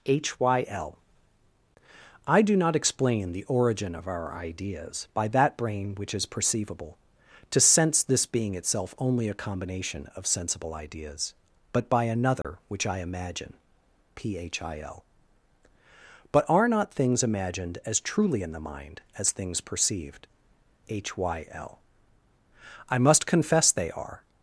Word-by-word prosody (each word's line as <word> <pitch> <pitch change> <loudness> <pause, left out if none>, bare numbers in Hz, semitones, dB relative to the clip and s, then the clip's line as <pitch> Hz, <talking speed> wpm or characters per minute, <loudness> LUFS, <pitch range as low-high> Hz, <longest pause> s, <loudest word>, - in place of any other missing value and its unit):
H 140 +2 0
Y 125 0 +3
L. - - -9 1.3
I 170 +10 +6
do 210 -1 +3
not 165 -4 +3
explain 120 -10 +1
the 95 +3 -8
origin 115 -8 0
of 85 +3 -13
our 85 -4 -7
ideas 85 +3 -9
by 110 0 -1
that 135 +5 +3
brain 100 -4 -5
which 100 0 -8
is - - -1
perceivable 105 -3 -2 0.5
to - - +3
sense 160 -2 +8
this 130 -2 +3
being 110 -5 -3
itself 90 +1 -2
only 125 -3 0
a 105 - -4
combination 95 -6 -7
of - - -9
sensible 85 -2 -1
ideas 75 -1 -8 0.4
but 120 - -1
by 120 -2 +3
another 120 +3 -1
which 100 -1 -3
I 95 -3 -3
imagine. 90 -1 -9 0.6
PHIL. 85 -5 -9 1.3
But 145 - +5
are 180 +9 +6
not 215 -3 0
things 125 -2 +2
imagined 95 -5 -4
as 110 -2 +2
truly 205 - 0
IN 85 -3 -8
THE 80 - -11
MIND 75 -3 -13 0.2
as - - +3
things 90 -4 -5
perceived? 70 - -2 0.6
H 105 -3 -7
Y 85 -5 -4
L. - - -14 1.1
I 130 - +1
must 150 +4 +7
confess 160 -2 +6
they - - -4
are. - - -12
105 Hz, 140 wpm, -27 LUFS, 90-130 Hz, 1.3 s, sense